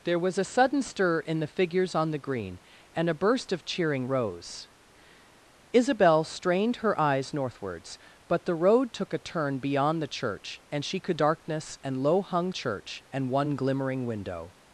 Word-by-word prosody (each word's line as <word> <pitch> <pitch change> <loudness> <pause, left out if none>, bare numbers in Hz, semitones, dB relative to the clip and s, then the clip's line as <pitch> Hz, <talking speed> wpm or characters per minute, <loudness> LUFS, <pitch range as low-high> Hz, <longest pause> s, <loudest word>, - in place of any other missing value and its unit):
There 175 0 +1
was 185 +2 0
a - - +3
sudden 260 +8 +3
stir 185 -8 +1
in 160 0 -3
the 155 - -2
figures 185 +1 0
on 160 -1 +1
the 155 - -2
green, 115 -10 -6 0.4
and 165 +1 +1
a 170 - +3
burst 210 - +1
of 185 -5 -3
cheering 145 -8 -1
rose. 120 -10 -4 1.1
Isabel 205 - +6
strained 185 +8 0
her 205 -6 +1
eyes 140 -2 +1
northwards, 130 -6 -7 0.3
but 170 -1 0
the 180 - 0
road 225 +9 +5
took 195 -4 -6
a 160 - -1
turn 140 +1 -3
beyond 140 +4 +1
the 145 - -3
church - - -6
and 145 -1 -4
she 190 - -3
could 175 -3 -3
darkness 155 0 -1
and 135 -1 -4
low 155 +9 +3
hung 180 0 -1
church 185 - -6
and 130 -1 -3
one 140 +2 +1
glimmering 130 -1 -1
window. 95 -6 -8
160 Hz, 175 wpm, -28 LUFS, 135-185 Hz, 1.1 s, Isabel